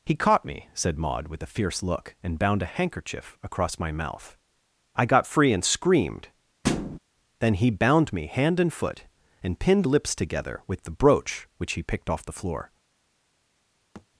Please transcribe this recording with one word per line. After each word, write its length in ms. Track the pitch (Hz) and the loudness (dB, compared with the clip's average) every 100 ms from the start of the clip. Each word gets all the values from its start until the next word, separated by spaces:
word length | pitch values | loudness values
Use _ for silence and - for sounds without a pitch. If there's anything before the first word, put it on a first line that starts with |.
He 100 | - | -2
caught 300 | 156 214 214 | 0 4 4
me," 220 | - 69 - | 2 -12 -12
said 240 | - 92 76 | -4 -2 -2
Maud, 300 | 76 62 78 | -2 -4 -6
with 160 | 78 | -10
a 100 | 80 | -8
fierce 300 | - 95 - | -4 -2 -2
look, 320 | 92 82 - _ | -4 -4 -6 _
"and 160 | 95 80 | -6 0
bound 240 | 101 101 | 0 0
a 100 | 90 | -2
handkerchief 640 | - 180 - - - - - | -4 -4 -4 -10 -12 -12 -16
across 360 | - - 85 - | -10 -2 -2 -2
my 120 | 82 | -4
mouth. 440 | 78 80 - - _ _ _ _ _ _ | -4 -6 -8 -16 _ _ _ _ _ _
I 100 | - | -2
got 220 | 117 131 - | 4 4 4
free 260 | - 143 | 2 4
and 100 | 98 | 4
screamed. 680 | - - 175 175 78 50 - _ _ _ - - - - _ _ _ _ | 0 0 2 2 2 -6 -16 _ _ _ -2 -2 -6 -12 _ _ _ _
Then 140 | 117 | 0
he 160 | 95 123 | 4 2
bound 420 | 101 113 160 147 | 2 4 4 4
me 140 | 90 78 | -2 -4
hand 340 | - 147 175 | 0 0 2
and 120 | 175 | 0
foot, 320 | - 80 - - _ _ _ | 0 -6 -6 -18 _ _ _
and 160 | 90 85 | -6 0
pinned 300 | - 196 | 4 4
lips 320 | 156 143 - | 4 2 0
together 480 | - 85 76 69 55 | -6 -4 -4 -6 -10
with 180 | - 95 | -8 -8
the 80 | - | -8
brooch 560 | 80 143 104 - - - _ | 4 6 6 0 -12 -14 _
which 160 | 90 | -6
he 100 | - | -6
picked 260 | - - - | -6 -6 -4
off 160 | 80 | -6
the 80 | - | -8
floor. 380 | - 92 69 - _ _ _ _ _ _ _ _ _ _ _ _ - _ | -8 -6 -6 -10 _ _ _ _ _ _ _ _ _ _ _ _ -20 _